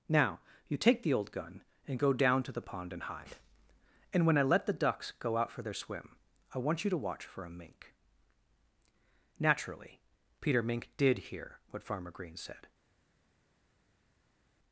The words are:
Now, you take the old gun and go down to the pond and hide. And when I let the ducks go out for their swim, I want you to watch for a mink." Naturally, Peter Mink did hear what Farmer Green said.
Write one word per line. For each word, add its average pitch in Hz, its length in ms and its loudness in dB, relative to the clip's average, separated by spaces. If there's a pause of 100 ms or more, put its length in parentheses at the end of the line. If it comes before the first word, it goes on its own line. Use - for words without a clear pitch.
Now, 139 300 4 (280)
you 147 100 0
take - 260 4
the 151 100 4
old 104 180 0
gun 90 320 -8 (240)
and 131 120 -4
go 139 140 4
down 131 300 4
to 131 80 -8
the 117 100 -6
pond 90 300 -8
and 90 120 -8
hide. - 320 -10 (760)
And 170 140 4
when 160 120 6
I 143 40 4
let 151 240 4
the 202 80 0
ducks - 380 -2
go 113 260 -2
out 113 140 0
for - 100 -10
their 107 120 -4
swim, - 440 -10 (360)
I 135 60 -4
want 151 240 0
you 208 60 0
to 185 80 0
watch 101 280 -4
for - 200 -12
a 85 40 -10
mink." 85 440 -16 (1500)
Naturally, - 600 0 (400)
Peter 123 220 4
Mink 117 340 -4
did 135 220 4
hear - 400 -12 (100)
what - 140 -10
Farmer 90 280 -6
Green 82 260 -12
said. - 320 -14 (2000)